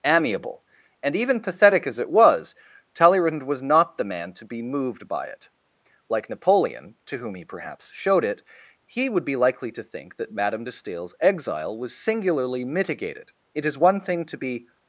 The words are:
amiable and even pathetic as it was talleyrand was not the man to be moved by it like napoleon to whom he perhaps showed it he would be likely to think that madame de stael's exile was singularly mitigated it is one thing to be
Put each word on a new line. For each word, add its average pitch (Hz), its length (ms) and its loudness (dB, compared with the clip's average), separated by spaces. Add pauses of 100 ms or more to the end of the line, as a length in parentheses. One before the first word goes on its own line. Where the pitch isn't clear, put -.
amiable 135 600 0 (400)
and 143 120 -2
even 240 260 0
pathetic 190 440 4
as 120 140 -4
it 110 100 -4
was 139 460 4 (380)
talleyrand 170 500 4
was 131 200 -4
not 156 340 4
the 127 60 -2
man 92 300 -6
to 113 120 -16
be 117 160 -10
moved 123 460 -6
by 69 200 -4
it - 220 -16 (600)
like 110 200 0
napoleon 101 680 0 (100)
to 135 140 -8
whom 113 160 -8
he 85 100 -16
perhaps - 480 -14
showed 190 320 2
it 202 180 -4 (420)
he 262 240 -4
would 190 140 0
be 135 140 -4
likely 123 340 0
to 113 120 -12
think 82 340 -14
that - 160 -8
madame 107 320 -2
de 123 80 -10
stael's 90 480 -10
exile 110 580 -2
was 120 180 -8
singularly 151 680 -2
mitigated 139 680 -6 (220)
it 151 120 -6
is 139 120 -2
one 185 220 4
thing 175 240 -4
to 160 140 -12
be 123 320 -8 (180)